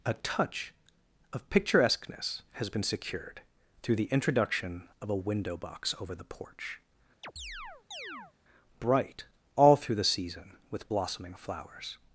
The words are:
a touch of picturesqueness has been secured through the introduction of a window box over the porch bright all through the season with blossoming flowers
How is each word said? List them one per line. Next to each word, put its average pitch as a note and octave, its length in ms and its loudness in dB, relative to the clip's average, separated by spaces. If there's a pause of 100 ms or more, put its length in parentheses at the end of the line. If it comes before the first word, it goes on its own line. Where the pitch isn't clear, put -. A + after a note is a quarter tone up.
a A#2 120 0
touch - 580 -2 (580)
of - 200 -8
picturesqueness - 880 2 (120)
has G#2 180 -6
been G#2+ 100 -2
secured - 600 -6 (420)
through A2+ 140 2
the G#2+ 140 -2
introduction G#2+ 760 0 (100)
of G#2 120 -6
a G2+ 40 2
window F#2+ 400 -2
box - 440 -6
over F#2 160 -8
the F2+ 80 -14
porch - 580 -12 (2000)
bright B2 460 2 (300)
all C#3+ 200 12
through B2+ 200 0
the G2+ 100 0
season - 540 -4 (100)
with - 220 -8
blossoming F#2 460 -2
flowers - 640 -12 (160)